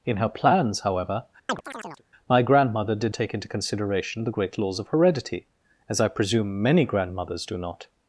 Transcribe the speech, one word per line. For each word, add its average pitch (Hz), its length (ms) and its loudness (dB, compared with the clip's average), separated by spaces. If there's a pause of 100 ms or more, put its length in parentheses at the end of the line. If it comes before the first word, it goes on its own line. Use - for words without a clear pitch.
In 113 140 -2
her 110 120 0
plans, 139 500 2
however, 95 460 -4 (1040)
my 127 140 6
grandmother 113 540 4
did 107 180 -2
take - 220 -4
into 104 140 -8
consideration 101 720 -4
the 113 80 -2
great 104 300 -2
laws 95 200 -2
of 104 100 -10
heredity, 156 580 2 (420)
as 104 100 -2
I 110 80 4
presume 101 540 0
many 139 240 4
grandmothers 90 640 -4
do 98 100 -6
not. 87 300 -8 (220)